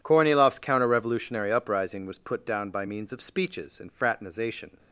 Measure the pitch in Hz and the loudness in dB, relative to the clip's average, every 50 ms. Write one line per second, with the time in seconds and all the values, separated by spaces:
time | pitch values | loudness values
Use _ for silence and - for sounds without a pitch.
0 | _ - 156 160 156 151 147 143 139 135 - - - - 135 127 123 120 120 117 | _ 6 6 6 6 6 6 6 6 4 4 0 -2 0 2 2 4 4 4 2
1 | 113 117 117 113 - - 123 110 104 101 110 120 - - 104 98 95 90 - 98 | 2 0 -2 -2 -4 -6 -6 -4 -2 0 0 0 0 0 0 0 0 -2 -6 -8
2 | 95 95 92 - _ - 123 110 - - 110 104 101 98 92 101 98 101 104 107 | -8 -10 -10 -12 _ -8 -8 -6 -4 -4 -4 -4 -4 -4 -6 -6 -6 -6 -6 -8
3 | 107 101 131 123 - - _ 190 185 - - - 78 69 - - - 85 _ - | -8 -10 -10 -12 -12 -6 _ -4 -4 -4 -4 -10 -12 -12 -14 -18 -18 -18 _ 0
4 | 127 120 110 - 104 92 87 107 113 117 110 - - 82 - _ _ _ | 0 0 0 0 -8 -12 -6 -4 -4 -4 -4 -8 -14 -16 -20 _ _ _